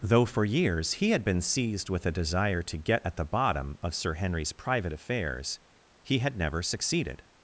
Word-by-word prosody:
Though 115 +2 +6
for 110 -2 0
years 95 - +2
he 205 +3 +2
had 210 - +3
been 95 -4 +2
seized 100 +1 0
with 90 -1 -1
a - - +2
desire 90 +2 +1
to 85 -1 -6
get 75 - +1
at - - -5
the - - -2
bottom 70 +1 0
of 85 -2 -4
Sir 80 0 -1
Henry's 85 -3 -2
private 120 -11 -1
affairs, 80 - -3 0.4
he 135 -1 +1
had 135 -4 -1
never 80 0 -1
succeeded. 90 - 0
90 Hz, 195 wpm, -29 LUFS, 80-115 Hz, 0.4 s, Though